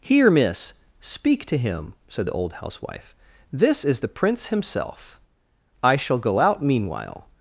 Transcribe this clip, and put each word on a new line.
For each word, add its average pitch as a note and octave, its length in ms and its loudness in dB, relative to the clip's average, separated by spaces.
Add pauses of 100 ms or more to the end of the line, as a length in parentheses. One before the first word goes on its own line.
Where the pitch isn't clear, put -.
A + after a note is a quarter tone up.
"Here, C4+ 280 6
miss, B2+ 440 2 (260)
speak - 460 -2
to D#3 120 -2
him," F2 360 -4 (160)
said F#2+ 180 -4
the - 60 -2
old F2+ 220 -4
housewife; - 600 -14 (380)
"this A#3+ 320 2
is C#3 160 0
the - 80 -4
prince - 400 -2
himself. - 720 -6 (640)
I B2+ 120 6
shall C3+ 240 0
go A2 200 0
out F#3 240 2
meanwhile." F2+ 640 -4 (140)